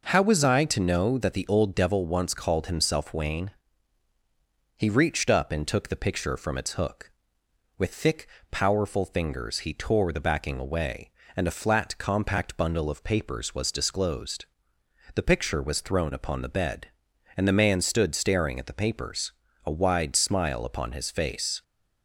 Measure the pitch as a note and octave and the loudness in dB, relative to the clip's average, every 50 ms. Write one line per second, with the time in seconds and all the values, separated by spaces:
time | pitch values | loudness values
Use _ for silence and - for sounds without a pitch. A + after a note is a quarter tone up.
0 | _ - - F#3 G3 G#3 A3 D#3+ C#3+ C3+ B2+ C3+ D#3+ - - A2 F#2 F2+ F2 F2 | _ 4 4 4 6 6 4 6 6 4 6 4 4 2 0 0 2 4 4 4
1 | F#2 A2+ C3 B2+ G#2 F#2+ - G2 F2+ - G2+ G#2+ A2 G2 F#2 - F#2 E2+ G2+ G2 | 4 2 2 2 0 0 0 -2 0 2 4 4 4 4 4 2 2 4 4 0
2 | F2+ D#2+ F2 F2+ F2+ E2 - - - - E2 D#2+ - - F2 D#2+ - - D#2+ D2 | 0 2 0 0 0 -2 -4 -4 0 0 0 0 0 -2 -2 0 0 0 0 -2
3 | D2+ - - E2 D2+ D2+ D#2 E2 F2+ G2 - _ _ _ _ _ _ _ _ _ | -2 -4 -4 -4 -2 -2 -2 -4 -6 -8 -10 _ _ _ _ _ _ _ _ _
4 | _ _ _ _ _ _ _ _ _ _ _ _ _ _ _ _ A2 G#2+ G2+ B2+ | _ _ _ _ _ _ _ _ _ _ _ _ _ _ _ _ 0 2 4 4
5 | E3 E3 - - - - A2 F2+ C#2+ - D#2+ D2+ D2+ - - G2+ - - - - | 4 4 2 -2 2 4 4 4 4 0 -2 -4 -2 0 -2 -2 -2 -2 -6 -2
6 | - G2+ F2 - - D2 C2 - - D#2+ C2+ C2 - - - - F2 - - _ | -2 -2 -2 -2 -4 -4 -4 -4 -4 -4 -4 -4 -6 -6 -4 -4 -4 -4 -6 _
7 | - - _ _ _ _ _ _ _ _ _ _ _ _ _ - F#2+ - - - | -20 -20 _ _ _ _ _ _ _ _ _ _ _ _ _ -4 -4 -4 -4 0
8 | - D#3+ D#3 - - - - - - _ - - G2+ G2 G#2 G#2 G#2 - - G2+ | 0 0 0 0 -10 -20 -20 -20 -16 _ -4 0 2 4 4 2 0 0 0 -4
9 | F#2 - - F#2 E2+ D#2 C2+ B1+ A#1 A1 - - - D#2+ D2 - - - A2+ G#2+ | -4 0 -2 -2 -2 -2 -4 -6 -8 -6 -8 -6 -6 -6 -8 -6 -2 0 2 2
10 | G2 E2 D#2 D#2+ C#2 F2 D2+ D2 - D2 C2+ C2 C2 C#2 D2+ E2 D#2+ C2 A1+ - | 2 0 -2 -2 0 0 0 0 -2 -4 -6 -6 -6 -4 -2 -2 -2 -2 -4 -8
11 | - _ _ _ - - - - F#2 E2+ - - - G#2+ A2 A2 - - - _ | -14 _ _ _ -20 -10 -4 -2 -2 -2 -2 -2 0 2 2 2 0 -4 -10 _
12 | - - G2 G#2 G#2 - G2 F2+ - - - - E2+ E2 E2 E2 D2+ D2 D2 - | -2 0 0 0 0 0 -2 -2 -2 -4 -4 -2 -2 0 0 0 -2 -2 -4 -6
13 | _ - A2 A2 - - C2 A1+ - - - C2 C2 - - - - - - F#2 | _ 0 0 0 0 -4 -10 -8 -8 -6 -6 -4 -4 -4 -4 -2 -4 -4 -2 0
14 | F#2+ F2 D2 A#1 - - - - - _ _ _ _ _ _ _ _ _ _ _ | 0 0 -2 -4 -6 -10 -12 -12 -12 _ _ _ _ _ _ _ _ _ _ _
15 | _ - - A2 - - F3+ - - - - D2+ C2+ D2 D2 - - - G2 F2+ | _ -4 -4 -2 2 2 2 2 2 -2 -2 -2 -2 -2 -4 -4 -2 0 0 2
16 | E2+ D2 C2 C2+ - - D2 C2 B1 B1+ - G2 F2 C#2 A1 - - - _ _ | 2 0 -4 -6 -4 -4 -4 -4 -4 -4 -2 -2 -2 -2 -4 -8 -12 -20 _ _
17 | _ _ _ _ _ _ - - F#2+ G2 G2 G#2 G#2+ G#2 G2 F2+ - - - A#2 | _ _ _ _ _ _ -2 2 4 4 6 6 6 6 4 2 0 0 2 2
18 | G#2 E2 D2+ - - G#2+ F#2+ F2+ D#2+ C#2 B1 C2 B1+ - - - G#2 A2+ - - | 2 2 0 -2 0 2 2 2 2 0 -4 -6 -10 -10 -6 -2 -2 -2 -2 -4
19 | - - - - - - _ _ _ _ _ _ _ D#2 D#2 D#2+ F#2+ F#2 F2+ F2 | -10 -10 -8 -8 -8 -8 _ _ _ _ _ _ _ -6 0 2 2 2 2 2
20 | E2 C#2+ - - - - G2+ F#2+ F2 D2+ C2 A#1 A#1 B1 - - B1+ A#1 - C#2+ | 0 0 0 -2 0 2 0 0 0 0 -2 -4 -6 -6 -6 -6 -6 -6 -6 -8
21 | - - - - D#2+ C2+ - - - - - - _ _ _ _ _ _ _ _ | -8 -6 -4 -2 -2 -2 -4 -6 -6 -6 -6 -8 _ _ _ _ _ _ _ _